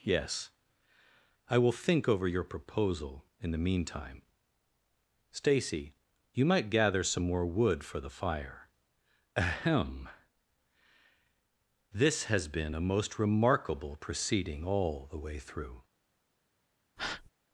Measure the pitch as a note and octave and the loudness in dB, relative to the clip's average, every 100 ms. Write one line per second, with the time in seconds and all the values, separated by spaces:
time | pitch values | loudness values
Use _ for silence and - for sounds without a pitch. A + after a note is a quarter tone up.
0 | - F2 C#2+ - - _ _ _ _ _ | 2 0 0 -8 -10 _ _ _ _ _
1 | _ _ _ _ - B2 A#2+ - - E3 | _ _ _ _ 0 4 4 2 2 2
2 | B2 G2+ F#2 F2 E2+ E2+ - - G2+ E2+ | 2 2 2 0 -4 -10 -6 0 0 0
3 | C#2+ C#2 _ _ E2+ D#2+ F2 F#2 D#2+ - | -6 -12 _ _ -4 -2 0 0 -2 -6
4 | - - _ _ _ _ _ _ _ _ | -10 -16 _ _ _ _ _ _ _ _
5 | _ _ _ - D3 C#3 - D#2+ D2 _ | _ _ _ -2 2 2 2 -6 -8 _
6 | _ _ _ - D3 F#3 G#2+ A2 G#2+ F#2+ | _ _ _ 2 4 4 2 4 4 4
7 | F2 - F2 F2+ F2 F2 A#2 D#2 - D2+ | 0 0 0 2 0 2 2 2 -4 -8
8 | C#2 - F#2 D#2 C#2 - - _ _ _ | -8 -4 -4 -4 -6 -14 -20 _ _ _
9 | _ _ _ - F2 E2 E3 D3 C#2 C2 | _ _ _ -2 0 0 2 2 0 -6
10 | C2+ - _ _ _ _ _ _ _ _ | -12 -18 _ _ _ _ _ _ _ _
11 | _ _ _ _ _ _ _ _ _ G2 | _ _ _ _ _ _ _ _ _ 2
12 | D3 D3 - G#2 D#2+ D#2+ D#2 D#2 F2+ G2 | 2 2 0 0 0 -4 -2 -2 0 0
13 | G#2 - G#2 G#2+ A#2 C3+ - D2 D2 D2 | -2 -2 2 4 4 4 0 -6 -6 -10
14 | - - - G#2+ F2+ D2 E2+ G2+ F2 C#2+ | -8 -6 -2 -2 -2 -6 -2 0 0 -4
15 | C#2 D#2+ D2+ D2+ - - C2 A#1+ _ _ | -10 -10 -8 -10 -10 -10 -10 -14 _ _
16 | _ _ _ _ _ _ _ _ _ - | _ _ _ _ _ _ _ _ _ -10
17 | - - - _ _ | -8 -8 -14 _ _